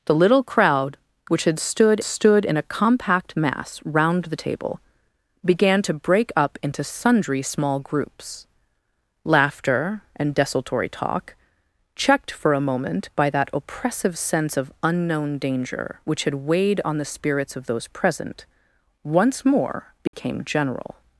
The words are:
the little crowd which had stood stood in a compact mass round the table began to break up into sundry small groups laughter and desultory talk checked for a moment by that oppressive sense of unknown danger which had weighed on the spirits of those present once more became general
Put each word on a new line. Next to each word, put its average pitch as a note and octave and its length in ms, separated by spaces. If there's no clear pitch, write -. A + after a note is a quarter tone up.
the D#3 100
little G#3+ 280
crowd C#3+ 540
which E3 180
had D#3+ 140
stood G#3+ 440
stood G#3 420
in D#3 120
a D3+ 60
compact G#3 720
mass - 480
round D#3+ 420
the D#3 120
table - 420
began F#3+ 380
to E3+ 120
break F#3 400
up D3 300
into C#3+ 220
sundry F#3 560
small C#3 380
groups - 680
laughter D3 800
and D3 200
desultory C3 520
talk - 480
checked - 340
for - 240
a C#3 120
moment C3+ 500
by D3 160
that C#3 200
oppressive - 680
sense D#3 360
of C3+ 160
unknown D#3+ 560
danger C3 640
which - 220
had C#3+ 200
weighed F#3 400
on D#3 120
the C#3+ 140
spirits C#3+ 440
of C3 100
those A#2 220
present - 580
once F3+ 420
more B3+ 600
became - 400
general - 540